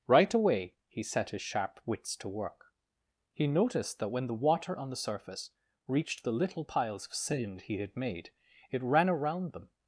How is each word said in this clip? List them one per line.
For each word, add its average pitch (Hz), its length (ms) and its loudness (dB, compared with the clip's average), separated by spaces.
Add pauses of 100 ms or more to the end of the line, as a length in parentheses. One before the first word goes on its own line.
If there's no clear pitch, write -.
Right 151 260 8
away 143 420 2 (120)
he - 160 -6
set - 260 -2
his 101 120 -6
sharp - 440 -4
wits - 320 -4
to - 100 -10
work. 98 380 -8 (680)
He 151 140 0
noticed 151 520 0
that 107 100 -2
when 127 180 -2
the 120 60 -2
water 151 440 0
on 135 120 -6
the 131 60 -6
surface - 560 -8 (360)
reached - 360 0
the 123 80 0
little 156 340 -2
piles 113 420 -2
of - 80 -16
sand 107 500 -4
he 107 140 -4
had 101 180 -4
made, 104 360 -4 (400)
it 127 120 -2
ran 151 260 6
around 165 440 -2
them. - 160 -14 (200)